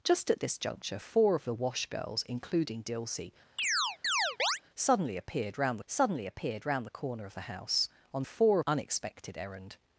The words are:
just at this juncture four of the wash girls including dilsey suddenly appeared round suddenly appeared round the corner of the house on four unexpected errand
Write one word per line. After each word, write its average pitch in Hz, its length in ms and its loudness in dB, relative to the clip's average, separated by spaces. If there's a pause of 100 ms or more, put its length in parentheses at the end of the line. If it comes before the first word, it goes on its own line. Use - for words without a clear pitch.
just - 280 4
at - 80 4
this - 180 -2
juncture - 400 -4
four 208 380 4
of 147 100 -2
the 120 80 0
wash 123 320 0
girls - 420 -6
including 123 540 -2
dilsey 120 520 -6 (1400)
suddenly 170 420 2
appeared 104 420 -4
round 127 280 2
suddenly 175 400 0
appeared 110 400 -6
round 135 180 0
the 110 60 -10
corner 120 340 -6
of 98 100 -12
the 92 80 -8
house - 460 -4 (240)
on 135 120 0
four 202 460 6
unexpected - 720 -2
errand 95 400 -8 (200)